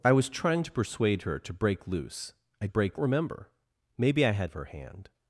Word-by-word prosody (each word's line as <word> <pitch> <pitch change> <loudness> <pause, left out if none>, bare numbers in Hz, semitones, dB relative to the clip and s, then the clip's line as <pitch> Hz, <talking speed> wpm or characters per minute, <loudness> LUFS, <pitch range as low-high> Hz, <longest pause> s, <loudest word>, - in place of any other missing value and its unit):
I 125 - +8
was 135 0 +5
trying 165 +5 +1
to 155 - -10
persuade 105 -4 0
her - - -3
to - - -10
break 95 0 -1
loose. 90 -5 -6 0.3
I 100 - -2
break 100 0 0
remember 145 +3 -1 0.5
maybe 140 +4 +4
I 120 - +5
had 95 -5 -3
of 85 - -10
her - - -9
hand. 95 +2 -15
110 Hz, 205 wpm, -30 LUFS, 95-140 Hz, 0.5 s, I